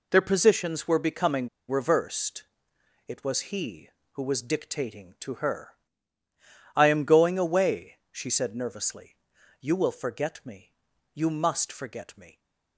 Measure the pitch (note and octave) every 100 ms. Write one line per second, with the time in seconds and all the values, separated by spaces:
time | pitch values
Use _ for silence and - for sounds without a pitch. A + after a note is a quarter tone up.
0 | _ F#3+ F#3+ F#3+ A3 - E3+ D#3+ - D#3+
1 | D#3 - F3 C#3 B2 _ - C3+ B2 D3+
2 | E2+ - - - _ _ _ _ _ _
3 | - B2 C#3 B2+ - G3+ C#3 D#2+ - _
4 | _ - C3 C3 A#2+ D#3 - - B2 G#2
5 | F#2 _ - A#2 D3 F2 - _ _ _
6 | _ _ _ _ _ - - - D3+ D3+
7 | C#3+ D#3 E3+ F#3 E3+ F3+ F#3 G2+ - _
8 | _ - B2+ - B2 A2+ A#2+ G#2 - G2+
9 | F2+ _ _ _ - _ C3 F#3 D3+ -
10 | B2+ A2+ D3+ - - G2 _ _ _ _
11 | _ - D#3+ D3+ E3 - - - B2+ A2
12 | F2+ - F2 _ _ _ _